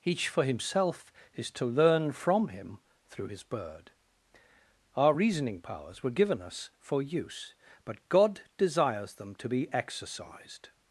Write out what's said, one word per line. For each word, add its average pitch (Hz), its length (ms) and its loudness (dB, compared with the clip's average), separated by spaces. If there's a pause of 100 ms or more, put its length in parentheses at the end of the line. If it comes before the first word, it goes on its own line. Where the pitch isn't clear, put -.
Each 175 240 -2
for - 160 0
himself 160 680 -2 (220)
is - 160 -8
to - 140 -4
learn 156 460 4
from 190 360 2
Him 95 320 -12 (260)
through - 220 -8
His 98 180 -12
bird. 85 480 -10 (1040)
Our 147 180 6
reasoning 147 500 0
powers 82 420 -12
were 131 80 0
given 165 300 2
us - 280 -12 (100)
for 139 220 -2
use, 139 540 -8 (280)
but - 260 -12
God 202 320 6 (160)
desires 139 580 2
them 101 200 -12
to - 140 -6
be 127 240 0
exercised. - 960 -8 (220)